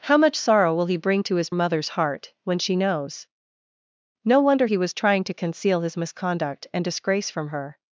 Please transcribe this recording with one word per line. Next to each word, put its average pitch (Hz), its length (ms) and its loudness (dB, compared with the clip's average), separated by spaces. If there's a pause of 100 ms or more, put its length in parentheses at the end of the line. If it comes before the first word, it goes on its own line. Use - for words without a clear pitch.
How 285 120 4
much 302 180 4
sorrow 202 380 4
will 175 140 0
he 180 100 0
bring 196 260 0
to 196 120 -2
his 170 160 0
mother's 170 380 -2
heart - 440 -4 (100)
when 180 140 -2
she 185 180 -2
knows! 180 520 -4 (960)
No 247 160 4
wonder 277 260 4
he 214 120 0
was 180 160 -2
trying 202 320 0
to 185 100 -6
conceal 175 480 -2
his 165 140 -6
misconduct 170 800 -6
and 175 100 -2
disgrace 196 460 -2
from 151 200 -8
her. 147 280 -8 (180)